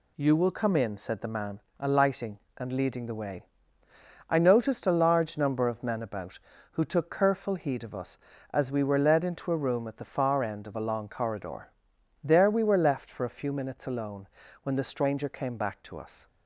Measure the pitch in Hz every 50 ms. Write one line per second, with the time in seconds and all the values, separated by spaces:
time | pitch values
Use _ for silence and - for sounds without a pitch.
0 | _ _ _ - 143 147 156 160 180 185 180 - - 208 190 151 123 110 104 101
1 | - - 113 104 - 113 113 107 104 104 101 104 _ _ _ _ 143 139 139 143
2 | 139 139 127 - 120 110 101 - _ _ _ - 127 127 127 131 135 135 123 127
3 | 120 117 113 107 107 101 95 90 - _ _ _ _ _ _ _ _ _ - -
4 | - - - - - - - 165 170 180 196 240 - 285 254 - - 190 175 165
5 | 165 165 170 170 165 160 - 147 147 139 131 123 123 120 117 - - 120 113 110
6 | 117 104 - 98 90 92 - - _ - - - - _ _ - 160 - - 175
7 | 160 - - - 196 196 190 - - 202 196 170 - 147 127 113 123 104 107 98
8 | 87 - - _ _ - - - - _ - 147 139 127 139 143 139 135 143 139
9 | 139 151 156 160 170 180 175 - - - 170 160 143 131 123 120 117 113 110 -
10 | 127 - - - 135 135 139 139 123 110 107 104 104 107 107 113 110 113 110 110
11 | 104 101 - - 123 113 110 101 - 85 67 52 - - _ _ _ _ _ _
12 | _ _ _ _ - 139 156 170 190 214 208 226 226 208 202 185 165 147 135 -
13 | - - - - 127 117 - - - 143 139 143 131 135 127 - - 135 127 120
14 | 110 104 101 98 98 - _ - - - - - _ 139 135 131 131 - - -
15 | 143 139 143 139 147 139 - - 139 127 120 107 107 101 - _ - - 92 76
16 | 69 - - - - _ _ _ _